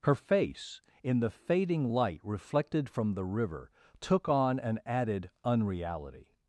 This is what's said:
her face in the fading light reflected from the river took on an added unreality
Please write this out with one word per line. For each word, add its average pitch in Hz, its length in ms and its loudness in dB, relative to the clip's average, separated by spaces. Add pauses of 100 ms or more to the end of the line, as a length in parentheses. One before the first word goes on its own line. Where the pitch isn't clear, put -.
her 143 120 4
face - 640 -2 (220)
in 127 160 2
the 113 100 2
fading 170 580 0
light 117 380 0
reflected 143 640 -2
from 107 280 -2
the 95 100 -4
river 92 440 -4 (300)
took 185 300 0
on 131 280 2
an 110 280 -2
added 110 440 -2 (140)
unreality 85 880 -2 (160)